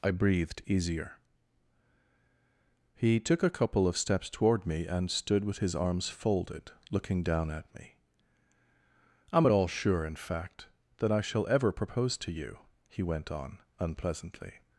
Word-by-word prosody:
I 95 - +3
breathed 90 -3 +1
easier. 85 -5 -1 1.8
He 115 -1 +4
took 165 - +2
a 185 - +6
couple 110 - +2
of 90 - 0
steps 95 -2 +1
toward 110 -2 +3
me 85 0 -3
and 90 0 -2
stood 100 +3 +2
with 100 -1 -4
his 90 -5 -1
arms 90 +1 0
folded, - - -2 0.2
looking 90 -2 -1
down 80 -2 0
at 80 0 -10
me. - - -18 1.4
"I'm 165 - +7
at - - +8
all 100 -3 +5
sure, 90 -2 0
in 80 0 -7
fact, 85 +4 -8 0.3
that 110 -1 +2
I 105 0 +3
shall 105 +1 -1
ever 130 -7 +4
propose 125 0 -1
to - - -6
you," 80 -3 -9 0.3
he - - -5
went 80 -3 -4
on 70 -3 -9 0.2
unpleasantly. 80 -3 -6
90 Hz, 155 wpm, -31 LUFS, 85-105 Hz, 1.8 s, at